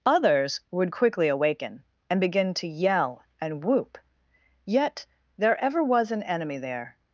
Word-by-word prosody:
Others 145 - +4
would 180 0 -1
quickly 210 -10 +2
awaken 150 +1 -1 0.3
and 180 +2 +2
begin 185 0 +1
to 175 - -3
yell 170 -6 0 0.2
and 155 -1 -6
whoop. 260 +5 0 0.7
Yet 265 +8 0 0.3
there 220 +4 +3
ever 305 +5 +2
was 235 -4 +2
an 215 -2 -2
enemy 165 -6 -4
there. 125 -3 -8
180 Hz, 145 wpm, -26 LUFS, 150-230 Hz, 0.7 s, Others